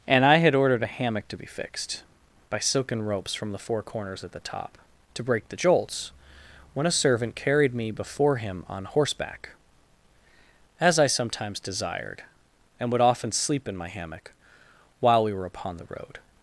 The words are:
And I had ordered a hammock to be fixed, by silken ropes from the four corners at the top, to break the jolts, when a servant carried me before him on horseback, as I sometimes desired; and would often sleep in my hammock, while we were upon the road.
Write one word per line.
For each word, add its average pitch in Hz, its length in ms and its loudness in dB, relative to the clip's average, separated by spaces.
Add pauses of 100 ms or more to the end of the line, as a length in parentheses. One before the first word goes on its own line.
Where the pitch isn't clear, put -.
And 131 180 6
I 151 120 8
had 165 180 6
ordered 131 280 4
a 113 40 -2
hammock 113 420 -4
to 95 80 -10
be - 80 -14
fixed, - 560 -10 (480)
by 104 100 -4
silken 123 440 -2
ropes 101 300 -4
from 107 180 -6
the 98 80 -8
four 110 240 -4
corners 98 420 -8
at 90 100 -12
the - 60 -12
top, - 380 -10 (380)
to 123 80 -8
break 117 260 0
the 98 80 -10
jolts, - 540 2 (640)
when 143 140 -2
a 175 40 2
servant 120 440 2
carried 139 400 2
me 113 160 -4
before 139 460 0
him 95 320 -6
on 95 160 -8
horseback, - 640 -2 (1300)
as 165 200 6
I 147 80 8
sometimes 110 520 -4
desired; 90 640 -8 (560)
and 120 140 -2
would 120 80 2
often 120 320 4
sleep - 340 -2
in 98 100 -6
my 87 120 -10
hammock, 87 420 -10 (680)
while 117 200 6
we 107 120 0
were 95 120 -6
upon 87 340 -10
the - 100 -16
road. - 300 -14 (240)